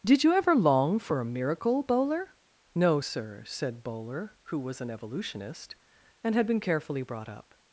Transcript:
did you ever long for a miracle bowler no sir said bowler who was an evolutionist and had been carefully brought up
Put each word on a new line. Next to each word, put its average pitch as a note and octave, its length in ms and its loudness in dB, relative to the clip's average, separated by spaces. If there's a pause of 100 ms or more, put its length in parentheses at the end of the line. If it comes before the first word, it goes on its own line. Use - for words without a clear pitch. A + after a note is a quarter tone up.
did C4+ 200 6
you D#4+ 100 6
ever F4+ 220 4
long D3+ 420 6
for D3 240 -2
a A#2 40 -2
miracle C#3+ 580 -2
bowler C#4+ 500 -2 (400)
no E3+ 280 4
sir A2 460 -8
said A#2+ 380 -6
bowler B2 480 -8 (120)
who - 140 -6
was C3 240 -6
an A#2+ 100 -6
evolutionist A2+ 840 -10 (480)
and A3+ 120 -2
had A#3 120 2
been A3+ 140 0
carefully D3+ 420 -2
brought A2+ 240 -10
up - 260 -16 (200)